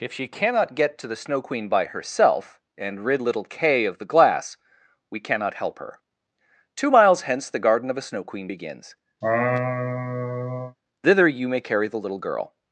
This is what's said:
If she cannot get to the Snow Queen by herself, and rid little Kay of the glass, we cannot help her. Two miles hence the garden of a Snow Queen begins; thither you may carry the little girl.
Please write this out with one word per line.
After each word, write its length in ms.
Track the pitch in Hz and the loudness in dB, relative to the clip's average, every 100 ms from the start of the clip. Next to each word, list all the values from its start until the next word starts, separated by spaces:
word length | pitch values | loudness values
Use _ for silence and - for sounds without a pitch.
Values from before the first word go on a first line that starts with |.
If 100 | 127 | -10
she 160 | - 131 | -10 -12
cannot 460 | - 208 240 196 | -2 0 0 -2
get 240 | 131 147 - | 0 -2 -2
to 100 | 120 | -10
the 80 | |
Snow 280 | 110 - 139 | -10 -4 -4
Queen 260 | - 120 104 | -4 -8 0
by 160 | 98 | 0
herself, 760 | 85 95 - - 175 85 - _ _ - | 0 -6 -8 4 4 4 -6 _ _ -10
and 260 | 98 101 | -10 -6
rid 180 | 110 139 | -2 0
little 240 | 120 110 | 0 -4
Kay 400 | 95 - 160 131 | -6 -2 2 2
of 120 | 104 90 | 0 -4
the 80 | |
glass, 500 | 107 156 139 78 - - _ _ _ _ _ | 2 6 6 4 -6 -20 _ _ _ _ _
we 100 | 107 | -12
cannot 360 | - 110 101 | -4 -2 -2
help 240 | - 92 - | -4 -8 -8
her. 200 | - - _ _ _ _ _ _ _ | -16 -16 _ _ _ _ _ _ _
Two 160 | - 285 | -4 6
miles 300 | 254 202 180 | 8 8 6
hence 280 | 147 131 - | 0 -4 -4
the 80 | 127 | 0
garden 320 | 110 117 127 | 2 2 0
of 80 | 127 | -6
a 60 | |
Snow 200 | - 107 | -6 -10
Queen 240 | 90 104 | -8 -10
begins; 520 | 92 90 82 67 - - _ _ 110 117 123 127 127 127 127 123 127 123 123 123 123 127 127 _ _ _ | -10 -10 -10 -14 -18 -20 _ _ -2 0 2 0 -2 -4 -4 -6 -6 -6 -6 -6 -6 -8 -10 _ _ _
thither 260 | 156 196 170 | 2 6 4
you 200 | 127 127 | 2 -2
may 120 | 127 | -4
carry 280 | - 107 107 | -2 -2 0
the 100 | 110 | -4
little 220 | 98 98 | -6 -6
girl. 340 | 85 62 - _ _ | -6 -6 -6 _ _